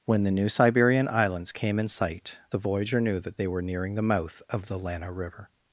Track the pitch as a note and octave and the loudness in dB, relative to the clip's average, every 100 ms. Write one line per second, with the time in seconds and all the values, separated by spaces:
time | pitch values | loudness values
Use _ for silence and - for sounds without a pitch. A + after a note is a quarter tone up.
0 | - A2 G2+ F#2+ G#2 - A#2+ A#2+ B2 C3 | 2 2 4 2 2 6 6 6 4 4
1 | C3+ A2+ G2+ F2+ F2 - A2 G#2 G#2+ - | 2 2 0 0 -6 -4 -2 0 -2 -2
2 | F2 E2 - - _ G2 G2+ G2 G#2 B2 | -2 -4 -12 -16 _ -4 -2 -2 0 0
3 | A2+ F#2+ F#2 - F#2+ F2+ F2+ F2+ F#2+ G#2 | 0 -2 -6 -4 -4 -2 -4 -4 -4 -2
4 | A2 G2+ E2 - - A2+ F#2 F#2+ F#2 E2+ | 0 0 -2 -12 -8 -8 -6 -8 -6 -8
5 | F2+ F2+ F2 - G2 _ _ | -8 -8 -10 -10 -20 _ _